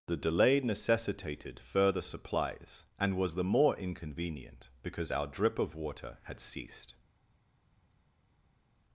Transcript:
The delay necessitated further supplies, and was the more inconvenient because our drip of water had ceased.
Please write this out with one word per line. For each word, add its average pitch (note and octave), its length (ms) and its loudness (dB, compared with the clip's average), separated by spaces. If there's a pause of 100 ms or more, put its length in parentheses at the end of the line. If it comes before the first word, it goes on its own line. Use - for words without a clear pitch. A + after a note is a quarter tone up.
The - 100 0
delay G2 420 4
necessitated G2 1000 -2
further G2 420 4
supplies, - 840 -4 (120)
and G2 180 2
was F#2 200 2
the F2+ 80 0
more A#2+ 340 4
inconvenient D#2 920 -6 (120)
because E2+ 300 -4
our D2 160 0
drip G#2 320 0
of G2+ 160 -2
water C#2+ 480 -6
had - 160 -10
ceased. - 560 -6 (2000)